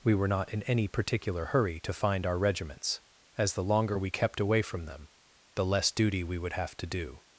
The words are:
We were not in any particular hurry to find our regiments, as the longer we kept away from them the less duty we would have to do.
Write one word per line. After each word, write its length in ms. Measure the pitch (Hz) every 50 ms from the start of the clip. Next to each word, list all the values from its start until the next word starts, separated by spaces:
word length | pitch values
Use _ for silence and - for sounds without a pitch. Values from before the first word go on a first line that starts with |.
| -
We 120 | 120 107
were 120 | 95 98
not 260 | 98 101 95 - - -
in 100 | 107 -
any 240 | - 123 117 107
particular 580 | 98 - - 101 - - 107 - 104 90 87 80
hurry 340 | - - 135 110 92 82 80
to 120 | - - 92
find 320 | - - 101 98 95 90
our 120 | 90 90
regiments, 640 | 90 98 101 95 - 90 78 69 - - - - - - _ _ _ _ _ _
as 160 | - 107 95 -
the 100 | - 92
longer 340 | 98 107 110 110 104 104
we 140 | 98 95 95
kept 300 | - - - 110 - -
away 220 | 104 98 113 113
from 240 | 104 - - 87 82
them 220 | 78 69 73 73 - - _ _ _ _ - _ _ _
the 100 | - 95
less 260 | 92 98 98 - -
duty 320 | - - 110 107 98 92 87
we 140 | 85 90 85
would 160 | 85 87 -
have 200 | - 87 - -
to 100 | - -
do. 340 | 85 92 90 82 64 62 - - _ _